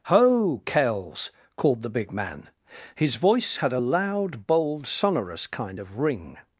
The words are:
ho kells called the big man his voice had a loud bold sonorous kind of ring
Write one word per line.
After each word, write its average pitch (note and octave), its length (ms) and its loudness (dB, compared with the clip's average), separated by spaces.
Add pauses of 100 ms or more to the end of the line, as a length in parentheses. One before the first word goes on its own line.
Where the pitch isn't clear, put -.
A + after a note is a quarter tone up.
ho A3 600 4
kells G#2 640 -2 (260)
called B2 260 2
the A#2 60 -6
big A2 220 -4
man F2+ 380 -8 (460)
his C3+ 220 0
voice G#3 400 2
had C3 160 0
a B2+ 60 0
loud F3 720 -2
bold D3+ 400 0
sonorous A#2 600 -2
kind G2 340 -8
of G2 200 -10
ring A#2 400 -2 (220)